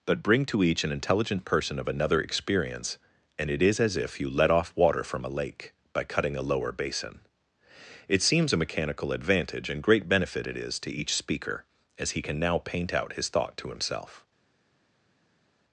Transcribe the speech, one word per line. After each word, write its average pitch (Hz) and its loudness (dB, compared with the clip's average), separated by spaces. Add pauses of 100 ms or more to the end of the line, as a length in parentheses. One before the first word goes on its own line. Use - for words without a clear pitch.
But 87 0
bring 127 4
to 107 2
each 82 4
an 76 -2
intelligent 92 0
person 76 0
of 65 -4
another 76 2
experience, 64 -2 (400)
and 76 -4
it 73 0
is 101 6
as 107 2
if 65 -4
you 69 -2
let 76 4
off 85 4
water 76 4
from 65 -6
a 64 -4
lake, 71 -6 (200)
by 67 0
cutting 71 -2
a 65 -2
lower 67 0
basin. - -6 (880)
It 95 4
seems 160 2
a 98 4
mechanical 78 -2
advantage, 67 0
and 73 -6
great 104 4
benefit 85 0
it 62 -6
is 60 -6
to - -8
each - -4
speaker, - -4 (340)
as 80 -4
he 78 -4
can 76 -4
now 85 2
paint 87 -4
out 69 -4
his - -6
thought - -2
to - -10
himself. - -8 (1500)